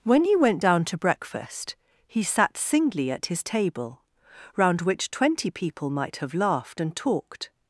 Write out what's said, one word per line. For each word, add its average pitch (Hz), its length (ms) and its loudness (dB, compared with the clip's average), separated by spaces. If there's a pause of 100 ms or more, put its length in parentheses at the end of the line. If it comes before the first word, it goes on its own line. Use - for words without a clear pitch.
When 262 200 4
he 392 160 4
went 226 260 4
down 175 240 4
to 170 120 -6
breakfast - 760 -4 (300)
he 226 160 -4
sat - 340 2
singly 233 540 0
at - 160 -6
his - 180 -6
table, 127 600 -4 (560)
round 175 240 4
which 185 280 -2
twenty 285 400 0
people 156 400 -6
might 139 280 -4
have 135 160 -6
laughed 175 480 -2
and 160 120 -2
talked. - 560 -4 (200)